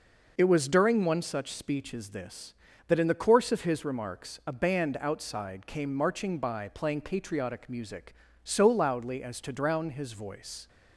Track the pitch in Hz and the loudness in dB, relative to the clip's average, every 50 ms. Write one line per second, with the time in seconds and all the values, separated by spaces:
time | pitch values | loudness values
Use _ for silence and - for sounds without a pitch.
0 | _ _ - - _ _ _ - 180 185 180 160 131 135 156 185 196 226 233 220 | _ _ -20 -20 _ _ _ 4 6 6 6 6 6 6 6 6 6 6 4 4
1 | 190 165 160 175 170 - - 143 131 - - - - - 143 139 - - - 120 | 4 4 2 0 0 -2 -4 -6 -6 -6 -12 -10 -6 -4 -4 -4 -4 -8 -10 -10
2 | 107 101 104 101 87 - - - - - _ _ - - - - _ - 170 156 | -10 -8 -10 -10 -10 -10 -14 -16 -16 -18 _ _ -20 -20 -20 -20 _ 2 2 4
3 | 165 165 165 165 - 220 226 247 233 - 240 - - 175 160 147 - 147 131 120 | 4 2 0 0 6 6 6 6 6 2 -2 -2 0 -2 -2 -2 -2 -6 -6 -4
4 | 107 98 90 - - - - - _ - 131 120 - 175 190 180 165 147 131 135 | -6 -6 -8 -10 -12 -16 -18 -10 _ -10 -4 0 0 2 2 2 0 0 -2 -4
5 | - 147 156 156 - - - 107 104 95 95 95 - - - 156 143 139 139 139 | -2 -4 -4 -4 -6 -8 -6 -6 -6 -6 -10 -12 -14 -10 -8 -6 -4 -4 0 0
6 | 147 175 180 - - 190 180 147 127 123 113 107 101 98 - - 160 151 147 147 | 0 0 0 -2 -4 -4 -2 -2 -2 -4 -4 -4 -8 -10 -8 -4 -2 -2 -2 -2
7 | - - 190 190 - - 170 143 127 123 120 - - - 123 120 113 101 104 87 | -4 -4 -6 -6 -4 -4 -4 -2 -2 -2 -6 -8 -10 -8 -8 -8 -8 -8 -12 -14
8 | - - - - - _ _ - _ - - - 202 220 247 208 165 139 127 123 | -14 -16 -20 -20 -20 _ _ -20 _ -4 4 6 6 6 8 6 2 2 0 -2
9 | 117 123 127 135 123 123 120 - - 147 127 120 139 151 160 160 160 160 127 139 | -4 -6 -8 -6 -8 -10 -10 -10 -10 -10 -6 -2 0 0 0 0 -2 -6 -6 -8
10 | 143 120 113 101 107 98 98 101 - - - - - _ - - - - _ | -10 -10 -8 -10 -10 -12 -12 -12 -14 -14 -14 -14 -16 _ -20 -20 -20 -20 _